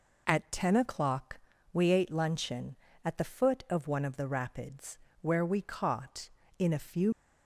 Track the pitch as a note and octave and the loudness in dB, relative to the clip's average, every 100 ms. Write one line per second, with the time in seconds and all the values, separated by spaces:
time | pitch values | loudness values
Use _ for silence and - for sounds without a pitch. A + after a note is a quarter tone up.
0 | _ _ - D#3 - - F3+ G#3+ B3 - | _ _ 0 0 0 -2 2 2 2 -2
1 | C#3+ C3 - - - _ _ E3+ F3 F#3 | 0 -2 -6 -20 -20 _ _ 2 4 4
2 | F3+ D#3+ D#3+ D#3+ - B2 B2+ C3 - - | 2 0 0 -2 -4 -6 -8 -14 -20 -8
3 | E3 - D#3+ - C4 C4 - F3 D3 C#3+ | -6 -4 -6 2 2 2 -2 -4 0 -2
4 | C#3+ C3 C3+ C3+ B2 - B2+ C#3 - - | -2 -2 -4 -2 -4 -8 -12 -12 -16 -16
5 | - _ D3+ E3+ E3+ G3+ - - F3+ A#2 | -20 _ 0 2 2 0 -2 -2 0 0
6 | C3+ - - - _ _ F3 D3+ - E3+ | -4 -14 -16 -20 _ _ 2 2 -2 0
7 | G3+ - _ _ | 2 0 _ _